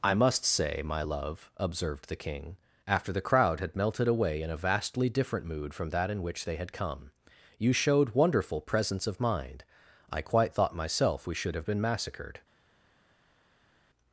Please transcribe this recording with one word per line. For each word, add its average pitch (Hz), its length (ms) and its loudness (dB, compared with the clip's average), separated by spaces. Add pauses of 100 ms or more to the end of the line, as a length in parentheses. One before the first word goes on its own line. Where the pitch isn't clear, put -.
"I 98 120 4
must 120 300 4
say, 76 380 2
my 78 200 -2
love," 76 560 -6
observed 82 500 -4
the 78 80 -6
King, 76 400 -8 (320)
after 101 240 0
the 92 160 -2
crowd 95 320 4
had 87 160 -4
melted 110 320 0
away 95 340 2
in 80 80 -4
a 80 60 -2
vastly 101 540 0
different 117 360 0
mood 76 280 -6
from 82 160 -4
that 87 200 0
in 104 120 -4
which 85 240 -6
they 82 100 -2
had 87 160 -6
come, 71 400 -6 (460)
"you 123 160 4
showed 143 420 4
wonderful 135 460 2
presence 104 460 0
of 95 120 -4
mind. 71 460 -2 (440)
I 78 120 -4
quite 113 320 2
thought 95 200 2
myself 82 540 0
we 85 60 -4
should 82 200 -4
have 80 120 -4
been 104 160 0
massacred." - 580 -4 (1700)